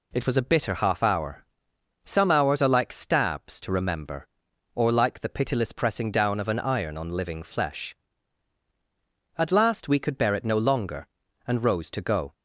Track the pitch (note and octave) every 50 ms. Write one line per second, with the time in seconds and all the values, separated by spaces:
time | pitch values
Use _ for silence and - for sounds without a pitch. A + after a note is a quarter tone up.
0 | _ _ - B2 - C3 B2 C3 B2+ - E3 D#3 - - F#2+ - G#2+ G2 F2+ -
1 | A#2 G#2+ G2 E2+ D#2 C#2+ D2 - _ _ _ _ _ _ _ _ _ _ _ _
2 | _ - - G3+ G3 F#3 E3 D3 C#3+ C#3 C#3+ C#3+ C#3+ C3 C3 B2 - _ - -
3 | - _ E3 D3 B2 F2+ D2+ C#2+ _ - - - - - F#2+ F#2 F#2+ F#2 E2+ D#2
4 | D2+ C#2 C#2+ C#2 - _ _ _ _ _ _ _ _ _ _ - A#2 A#2 A#2 A#2
5 | A#2 B2+ _ - - - _ - C3+ - - A#2 A#2 - - - - A2+ - -
6 | A2+ A2 G2+ A2 G#2 G#2 G2+ G#2 G2 G#2+ G#2+ A2+ - C3 C3 A2+ F2 D#2 D2+ D#2
7 | E2 E2+ E2+ F2+ F#2 F2 E2 D#2+ D#2+ - - - G2+ D2+ - - - - - _
8 | _ _ _ _ _ _ _ _ _ _ _ _ _ _ _ _ _ _ _ _
9 | _ _ _ _ _ _ _ - E3 D#3+ F3+ - A3 A#3 A3 - - - C#3+ C#3+
10 | - D3+ C#3 _ B2 G#2+ G2+ G2 - A2 A2 A2 A2 C3 C#3 B2 G2+ E2 D2 C#2+
11 | D2 _ _ _ _ _ _ _ _ - B2 A#2 A2+ A#2+ G2 E2+ E2 - - G#2+
12 | F2+ - G#2+ F#2 C#2+ C#2 _ _